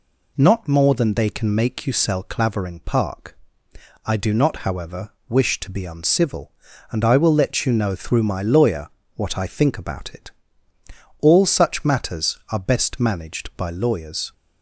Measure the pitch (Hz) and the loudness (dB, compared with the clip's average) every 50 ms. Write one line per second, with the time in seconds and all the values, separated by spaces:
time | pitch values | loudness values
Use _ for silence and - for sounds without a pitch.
0 | _ _ _ _ _ _ _ - 135 175 226 226 _ - 143 143 139 139 135 - | _ _ _ _ _ _ _ 4 4 4 4 2 _ -2 0 2 4 2 2 2
1 | 123 110 104 - 110 107 - - 113 107 104 107 117 123 _ - - 139 123 - | 0 0 0 0 -2 -2 -2 -2 -2 -2 0 0 -2 -2 _ -6 -6 -4 -4 -2
2 | - - 98 92 95 _ - - 113 113 - 107 92 90 85 82 _ - - 135 | -2 -2 -4 -4 -6 _ -4 -2 -2 -2 0 -4 -6 -6 -10 -8 _ -2 0 0
3 | 101 73 - - _ - - - - _ _ _ _ _ _ - - _ _ _ | -2 -2 -6 -12 _ -20 -20 -20 -20 _ _ _ _ _ _ -20 -20 _ _ _
4 | _ - 110 104 - 110 104 110 131 165 - - - 98 95 90 85 85 90 90 | _ -2 -2 0 0 0 2 2 2 2 0 -2 -4 -4 -4 -4 -6 -8 -8 -10
5 | 104 - _ _ _ _ 113 131 127 - - - - - 95 101 92 87 82 82 | -10 -10 _ _ _ _ 0 2 2 2 -2 -4 -8 -8 -8 -8 -8 -8 -10 -6
6 | 82 - - - 170 147 - 76 71 _ _ _ _ - - - - - - 110 | -4 -4 0 0 0 0 -2 -10 -12 _ _ _ _ -20 -20 -20 -14 -6 -2 0
7 | 104 113 123 143 160 165 156 151 139 - - - - 135 120 110 107 101 95 - | 2 4 4 6 6 4 4 4 2 2 0 -2 0 0 2 2 0 -2 -4 -4
8 | - - 123 117 110 104 98 92 98 107 131 156 151 113 85 73 71 - _ _ | -2 2 2 2 2 2 -2 -2 0 4 6 6 6 6 4 -2 -8 -12 _ _
9 | _ _ _ - 107 95 - 101 95 92 - - 147 143 - - 87 - 71 - | _ _ _ -6 -6 -4 -4 -4 -6 -6 0 2 0 2 2 -2 -8 -8 -8 -8
10 | - - - - _ - _ _ _ _ _ _ _ _ _ _ _ - - - | -10 -14 -16 -16 _ -20 _ _ _ _ _ _ _ _ _ _ _ -20 -20 -20
11 | - _ - _ - 151 165 185 196 180 - - 175 - - - - 151 139 120 | -20 _ -10 _ 6 6 8 8 6 4 2 2 2 0 0 -2 0 0 0 0
12 | - - - 78 - - - - _ - 110 104 92 - 127 120 - - - - | -2 -6 -8 -4 -4 -6 -6 -8 _ -6 -6 -4 0 0 0 0 0 -4 -2 0
13 | 120 113 101 85 80 80 - - - - _ - 92 85 85 90 110 120 110 85 | 0 0 0 -2 -8 -10 -12 -12 -12 -12 _ -6 -6 -6 -4 -2 0 0 -2 -2
14 | 80 78 78 - - - _ _ _ _ _ _ | -6 -8 -8 -8 -8 -8 _ _ _ _ _ _